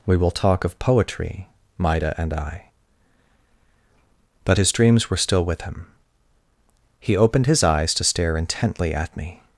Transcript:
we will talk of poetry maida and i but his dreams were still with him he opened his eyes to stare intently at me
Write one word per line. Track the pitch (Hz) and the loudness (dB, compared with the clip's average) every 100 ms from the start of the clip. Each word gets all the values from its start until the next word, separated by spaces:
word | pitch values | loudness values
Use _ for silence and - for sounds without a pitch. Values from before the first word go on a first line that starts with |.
we | - 92 | 2 2
will | 87 | 2
talk | - 101 92 | 2 0 0
of | 87 - | -2 -4
poetry | - 127 - - 82 - 92 _ _ - | 0 2 0 -4 -10 -10 -18 _ _ -4
maida | 87 80 78 - | 0 0 -2 -4
and | 80 | -4
i | 76 73 82 - _ _ _ _ _ _ _ _ _ _ _ _ _ _ _ _ _ | -4 -8 -12 -18 _ _ _ _ _ _ _ _ _ _ _ _ _ _ _ _ _
but | - | 0
his | 95 95 | 2 2
dreams | - 117 117 - | 4 4 4 2
were | 95 | -4
still | - 92 | 0 0
with | 87 82 | 0 -4
him | 95 82 82 _ _ _ _ _ _ _ _ _ _ _ | -8 -14 -16 _ _ _ _ _ _ _ _ _ _ _
he | - 95 | -2 2
opened | 113 135 123 | 4 4 2
his | 156 | 2
eyes | 85 78 82 | 2 2 0
to | - | -2
stare | - - 85 80 | -2 -2 -2 -2
intently | 82 - 110 - 85 | -4 -2 -4 -2 -4
at | 76 80 - | -4 -6 -10
me | 85 - _ | -12 -14 _